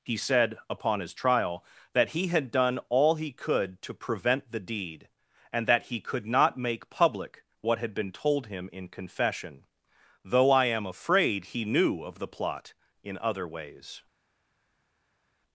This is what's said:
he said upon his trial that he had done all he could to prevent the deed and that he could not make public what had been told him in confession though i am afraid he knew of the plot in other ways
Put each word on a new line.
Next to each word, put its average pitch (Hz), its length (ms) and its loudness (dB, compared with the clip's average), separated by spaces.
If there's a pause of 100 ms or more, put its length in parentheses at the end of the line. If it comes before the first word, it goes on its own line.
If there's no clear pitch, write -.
he 117 140 -4
said 117 400 2 (120)
upon 107 300 0
his 87 140 -6
trial 107 500 0 (300)
that 117 160 4
he 180 180 -2
had 156 240 0
done 127 280 2 (100)
all 147 260 4
he 156 160 -6
could 104 520 -2
to 117 100 -10
prevent 120 580 -2
the 113 80 -4
deed 90 480 -8 (460)
and 117 140 -2
that 120 180 2
he 117 140 -6
could 113 260 -6
not 131 320 2
make 123 320 -4
public 120 540 -2 (180)
what 113 180 0
had 110 140 -6
been 98 180 -4
told 143 360 -2
him 92 240 -8
in 92 160 -10
confession 92 800 -4 (600)
though 127 240 6
i 131 160 6
am 113 200 0
afraid 110 600 0
he 117 200 -6
knew 113 380 0
of 90 140 -10
the 98 100 -6
plot 82 460 -4 (300)
in 98 160 -8
other 98 280 -4
ways 76 540 -12 (1500)